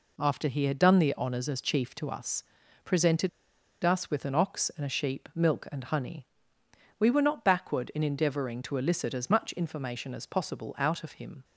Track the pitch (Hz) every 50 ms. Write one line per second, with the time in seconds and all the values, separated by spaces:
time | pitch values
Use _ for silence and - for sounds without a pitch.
0 | _ _ _ - 147 147 135 - - 139 117 147 139 139 135 139 175 185 190 185
1 | 165 139 - - 131 127 123 123 123 151 135 - - - - 143 127 - - -
2 | 160 135 - - - - - - - _ _ _ _ _ _ _ _ - 190 165
3 | 156 170 165 160 - 180 _ _ _ _ _ _ _ _ _ _ - 175 185 175
4 | - - 151 139 - 143 135 147 190 - - - - - - - 143 139 - -
5 | - 135 135 - _ - _ 165 170 165 139 98 - - - 139 120 - 160 147
6 | 127 120 - 135 - _ _ _ _ _ _ _ _ _ - _ _ _ _ _
7 | 214 240 247 294 285 294 302 233 _ 196 180 180 - - - 131 123 - - 156
8 | 156 147 143 135 160 147 131 143 135 123 117 123 127 - 139 131 131 156 175 -
9 | - 120 135 127 120 - - - - - - - 170 151 - 147 135 123 123 120
10 | - 135 123 117 - _ - 190 - - 135 120 117 110 - - 139 151 175 -
11 | - - - - 120 113 - 135 - _ _